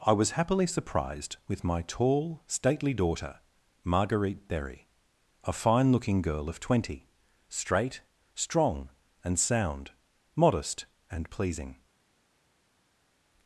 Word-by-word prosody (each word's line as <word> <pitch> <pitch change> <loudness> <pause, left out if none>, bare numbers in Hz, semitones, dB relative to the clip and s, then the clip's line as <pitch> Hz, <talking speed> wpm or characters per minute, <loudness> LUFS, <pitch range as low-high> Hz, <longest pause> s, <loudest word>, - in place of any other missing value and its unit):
I 110 - +6
was 110 0 +4
happily 185 +4 +2
surprised 75 - -3
with 100 -1 -5
my 85 -2 -1
tall, 145 - +1
stately 140 +2 +2
daughter, 90 -9 -2 0.4
Marguerite 100 +2 +1
Berry. 70 -8 -6 0.6
A - - -2
fine 125 +4 +5
looking 100 -6 +3
girl 75 -1 -3
of 85 - -8
twenty, 120 -5 0 0.4
straight, - - 0 0.3
strong, 70 -1 +1 0.3
and 90 -1 0
sound, 90 - +2 0.4
modest - - +3 0.2
and 80 0 -7
pleasing. 80 -8 -5
95 Hz, 105 wpm, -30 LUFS, 80-125 Hz, 0.6 s, I